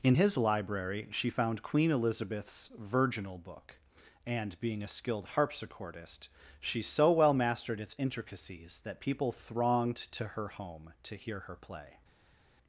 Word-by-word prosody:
In 130 -1 +8
his 200 +8 +6
library 105 -2 0
she 120 +4 +1
found 115 -3 0
Queen 155 +2 +4
Elizabeth's 115 -5 -1
Virginal 105 -4 0
Book, 85 - -17 0.5
and 110 -6 -3
being 110 -3 -2
a 105 - -8
skilled 110 -6 -3
harpsichordist, 95 - -3 0.3
she 115 +7 -1
so 150 +8 +6
well 155 -3 +8
mastered 120 -3 +1
its 105 - -8
intricacies 95 -10 -5
that - - -9
people 140 -3 -1
thronged 120 0 +1 0.2
to 120 - -3
her 105 -1 -6
home 80 -5 -12
to - - -7
hear - - -8
her - - -12
play. - - -15
115 Hz, 140 wpm, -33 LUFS, 100-125 Hz, 0.5 s, In